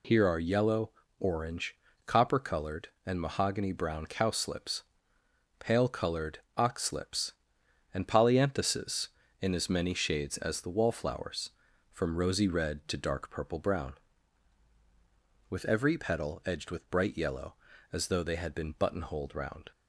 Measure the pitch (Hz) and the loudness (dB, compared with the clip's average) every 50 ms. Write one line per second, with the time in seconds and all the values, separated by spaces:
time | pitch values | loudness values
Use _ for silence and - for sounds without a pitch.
0 | - - 117 110 104 92 85 82 82 85 95 104 107 110 110 110 110 - _ _ | 2 4 6 6 6 6 4 2 0 2 2 4 4 4 2 0 -2 -4 _ _
1 | _ _ _ _ - 95 85 80 80 80 82 85 - - - _ _ _ _ _ | _ _ _ _ -2 0 0 0 -4 -4 -4 -6 -6 -8 -8 _ _ _ _ _
2 | _ - - 117 123 - 143 131 - - 90 78 76 76 76 82 - - _ _ | _ 2 4 4 4 4 2 -2 0 -2 -2 -2 -2 -4 -6 -8 -10 -14 _ _
3 | _ 95 92 87 85 80 - - 98 98 98 110 101 95 90 82 90 80 78 78 | _ -4 -2 -2 -2 -2 0 0 0 0 0 -2 -2 -2 -2 -2 -2 -2 -2 -6
4 | 78 - - - 117 113 - - - - 71 - _ - - - - _ _ _ | -8 -8 -2 0 0 0 2 -2 -4 -4 -6 -8 _ -6 -8 -8 -8 _ _ _
5 | _ _ _ _ _ _ _ _ _ _ _ _ - - 113 120 127 123 - - | _ _ _ _ _ _ _ _ _ _ _ _ 0 2 4 4 4 2 0 -2
6 | - 85 82 80 78 78 - - _ _ _ - 120 123 - - - - - - | -2 -2 0 -2 -4 -6 -8 -12 _ _ _ 0 0 0 0 -2 -4 -4 -4 -6
7 | - _ - - - - _ _ _ _ _ _ _ _ _ _ _ _ - 95 | -8 _ -4 -4 -4 -4 _ _ _ _ _ _ _ _ _ _ _ _ -6 -6
8 | 92 - - 110 117 120 123 127 135 143 135 - - - - - - - - - | -4 4 6 8 8 8 8 6 4 4 2 -2 -2 0 -2 -4 -4 -6 -6 -6
9 | - - _ _ _ _ _ _ - 95 90 85 - - 92 87 87 90 90 - | -6 -8 _ _ _ _ _ _ -2 0 0 0 0 0 0 2 2 0 0 -2
10 | - - 82 76 73 69 - - - 82 78 - - 90 85 107 113 117 - - | 0 0 0 0 0 -4 -6 -6 -4 -4 -6 -4 -6 -2 0 2 2 2 2 0
11 | - 73 - - - - - - - - _ _ _ _ _ _ _ _ _ - | -4 -4 -4 -4 -8 -8 -8 -8 -10 -10 _ _ _ _ _ _ _ _ _ -2
12 | 95 82 82 85 90 92 95 95 104 95 85 85 80 76 76 73 - - - 71 | -2 0 2 2 2 2 4 4 2 2 2 0 0 0 -4 -6 -6 -8 -8 -4
13 | - 76 69 69 - - - - 73 - 87 78 - 98 98 87 69 - 71 _ | -2 -2 -2 -2 -6 -10 -8 -8 -6 -6 -6 -2 0 0 0 0 -2 -6 -10 _
14 | _ _ _ _ _ _ _ _ _ _ _ _ _ _ _ _ _ _ _ _ | _ _ _ _ _ _ _ _ _ _ _ _ _ _ _ _ _ _ _ _
15 | _ _ _ _ _ _ _ _ _ _ 95 90 - - 110 110 131 147 170 156 | _ _ _ _ _ _ _ _ _ _ -6 -4 0 0 0 4 4 2 2 2
16 | - - 85 78 78 73 80 - _ 92 90 76 - - 90 82 _ _ - 90 | 0 -2 -2 -2 -2 -6 -6 -4 _ -4 -4 -4 -4 -8 -8 -8 _ _ 2 2
17 | 95 107 - - 80 73 65 65 71 - - _ _ - - - - _ - 87 | 2 2 0 -2 -2 -2 -2 -4 -8 -12 -14 _ _ -20 -20 -20 -14 _ -4 -4
18 | 87 - 95 90 82 82 82 82 87 80 73 - 80 78 78 _ 98 - - 92 | 0 0 0 0 2 0 -2 -2 -4 -4 -4 -4 -6 -6 -2 _ 0 0 0 -4
19 | 85 - - 76 71 69 - 73 69 - - - - - _ _ _ | -8 -6 -6 -6 -6 -6 -6 -8 -8 -8 -10 -14 -16 -20 _ _ _